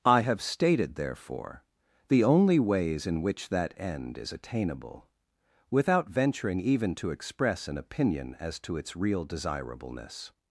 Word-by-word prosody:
I 125 -1 +9
have 115 -3 0
stated, 165 -1 +2
therefore, 65 - -8 0.4
the 130 -4 +7
only 170 - +7
ways 90 - +1
in 85 -2 -2
which 100 0 -3
that 90 -4 -1
end 75 -11 -7
is - - -7
attainable, 85 - -6 0.6
without 170 +7 +4
venturing 130 -8 0
even 115 -8 +1
to - - -4
express - - -2
an 75 -1 -6
opinion 65 -1 -2
as - - -7
to - - -6
its - - -8
real 95 -1 -1
desirableness. 65 -4 -8
95 Hz, 145 wpm, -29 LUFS, -, 0.6 s, I